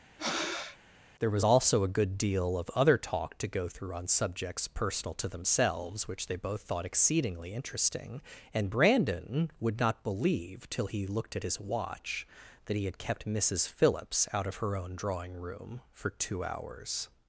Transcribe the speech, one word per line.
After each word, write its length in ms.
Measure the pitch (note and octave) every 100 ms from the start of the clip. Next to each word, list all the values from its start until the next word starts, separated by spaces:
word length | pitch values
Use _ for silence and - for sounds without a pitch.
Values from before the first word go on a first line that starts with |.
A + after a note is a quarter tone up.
| - - - - - - - - - - - -
There 100 | A2+
was 140 | G#2
also 420 | G#2+ B2+ - A2+
a 80 | F#2+
good 240 | G2 G2+ F#2+
deal 400 | G#2 F#2+ F2+ F2+
of 120 | E2+
other 220 | - D3 B2
talk 400 | - F2 E2 -
to 100 | G#2+
go 220 | G2 F2
through 260 | - F#2+
on 120 | F2 F2+
subjects 600 | - G2+ F2 F2+ - -
personal 460 | - G#2 - -
to 140 | E2 F#2+
themselves, 800 | F2 F2+ - A#2 E2+ F2 G#2 -
which 180 | F#2+ -
they 80 |
both 280 | F#2 F#2+ G#2
thought 220 | - F2
exceedingly 680 | F2 - - D#3+ B2 E2+ E2+
interesting, 680 | A2 - - - - G2 A#2 - - -
and 160 | A2+ G2
Brandon 800 | A2 E3+ B3+ B2+ E2+ D#2+ B2+ E3 -
would 180 | A2+ A2+
not 240 | A#2 -
believe 680 | A2 G2 E3 B2+ F2 F#2+ -
till 180 | - G2+
he 200 | G#2+ F#2+
looked 300 | G#2 - B2+
at 60 |
his 160 | F2+ -
watch 680 | G#2 A#2 F2+ - - - - - - -
that 100 | -
he 80 | G#2
had 140 | G2 -
kept 300 | - A2+ A2
Missus 380 | G#2+ - F#2
Phillips 640 | - - D3+ E2 E2 - -
out 140 | G2+ G2
of 100 | -
her 180 | G#2+
own 220 | G2 F2+ F2+
drawing 380 | G#2 F2+ F2+
room 460 | F2 F2 - G2 B2 -
for 160 | - -
two 340 | - - F#2
hours. 680 | E2 D#2 - - - - - _